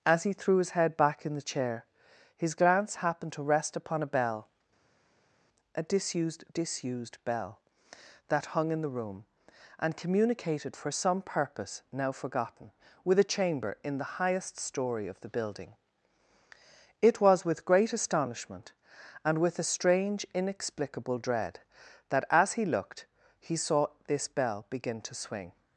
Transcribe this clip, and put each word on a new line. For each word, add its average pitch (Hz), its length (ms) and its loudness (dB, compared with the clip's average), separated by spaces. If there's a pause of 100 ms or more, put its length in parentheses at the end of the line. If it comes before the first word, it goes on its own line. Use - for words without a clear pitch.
As 165 180 4
he 202 100 2
threw 190 240 4
his 180 140 2
head 165 260 2
back 147 280 4
in 151 100 -2
the 143 60 -4
chair, 123 440 -2 (500)
his 165 200 -2
glance 185 400 4
happened 170 380 -4
to 151 100 -8
rest 151 320 2
upon 160 260 -4
a 147 60 -2
bell, 117 420 0 (1200)
a 170 80 -4
disused 165 640 -2 (100)
disused 123 720 -6
bell, 107 360 -4 (680)
that - 260 0
hung 160 160 2
in 160 120 0
the 139 140 -4
room, 107 280 -6 (560)
and 160 160 -2
communicated 180 800 0
for 147 160 -6
some 190 280 0
purpose - 600 -4 (100)
now 135 200 -2
forgotten 123 580 -6 (340)
with 185 140 6
a 196 140 4
chamber 160 500 0
in 143 160 -4
the 135 200 -8
highest 185 420 -2
story 120 480 -4
of 95 120 -12
the - 80 -12
building. 107 460 -6 (1300)
It 226 180 6
was 190 240 6
with 165 220 -2
great 196 260 4
astonishment, 123 800 -4 (520)
and 156 160 2
with 170 180 0
a 170 60 -4
strange, 190 680 0
inexplicable 151 840 -4
dread, 113 420 -2 (500)
that 135 200 2
as 175 220 6
he 226 140 -2
looked, 113 400 -2 (340)
he - 160 -4
saw 151 320 0 (180)
this 143 220 -2
bell 113 420 -2
begin 117 320 -4
to - 120 -14
swing. 95 380 -10 (240)